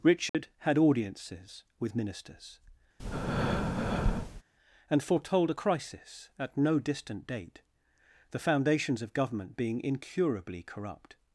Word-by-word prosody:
Richard 165 -1 +4
had 150 -1 +3
audiences 105 - +2 0.2
with 115 -2 -4
ministers, 105 -5 -7 2.3
and 145 -2 +4
foretold 170 +1 +3
a - - +2
crisis 180 -2 -3
at - - -6
no 150 +2 +5
distant 135 -7 -4
date, 115 -9 -9 0.7
"the - - -5
foundations 150 -5 +3
of 115 -1 -8
government 120 -9 -2
being 120 -1 -1
incurably 135 - -2
corrupt. 105 +2 -12
135 Hz, 105 wpm, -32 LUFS, 110-155 Hz, 2.3 s, no